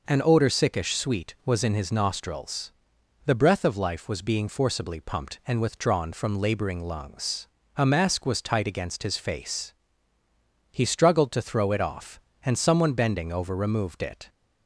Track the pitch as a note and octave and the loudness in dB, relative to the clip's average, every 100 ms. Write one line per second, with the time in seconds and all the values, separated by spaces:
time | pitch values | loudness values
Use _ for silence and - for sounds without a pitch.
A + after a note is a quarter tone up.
0 | - C#3+ D#3+ D#3+ C3+ - D3 - F2 - | 2 2 6 6 6 2 0 0 -4 -4
1 | C#3 G#2+ - - - A#2 A#2 G#2 F#2 A2 | -2 -2 -4 -8 -2 0 2 0 0 0
2 | G2+ - - D2+ - - - _ _ _ | 0 0 -8 -8 -8 -10 -10 _ _ _
3 | _ _ - A#2+ D3 G3 E3 G2+ F#2 E2+ | _ _ -2 4 4 4 2 0 -2 -4
4 | - G2 G2+ A2 G#2 - C3 - F2 D#2+ | -6 -6 0 0 -2 -2 -2 -2 -6 -8
5 | - F2 C2+ - - A#2+ A2+ - B2 F#2 | -6 -6 -8 -12 -4 -2 -2 -2 0 0
6 | E2 - A2 G2+ G#2 A2 G2+ F2+ E2+ B2+ | -2 -4 -4 0 0 0 -2 -4 -6 -8
7 | C#3 - - - - _ _ - C3+ D3 | -10 -10 -8 -8 -12 _ _ 0 2 4
8 | F#3 - C#3 A2+ - A2+ G#2 F#2 F2 - | 2 0 -2 -4 0 -2 0 -4 -6 -6
9 | G#2 - - D#2 - - - _ _ _ | -6 -4 -4 -6 -6 -10 -10 _ _ _
10 | _ _ _ _ _ _ _ - B2 - | _ _ _ _ _ _ _ -2 -2 4
11 | E3 D#3+ C#3 B2+ - A#2 G2+ G2+ F2 C2 | 4 6 2 0 -2 0 2 2 0 -4
12 | - - _ _ - A#2+ - E3 E3 B2 | -16 -20 _ _ -2 2 4 4 4 2
13 | A2+ F#2+ E2 F2 F2+ F#2 G#2 A2 F#2+ - | 0 0 -2 -4 -2 -2 0 0 -2 -6
14 | C#2+ - - _ _ _ | -10 -10 -20 _ _ _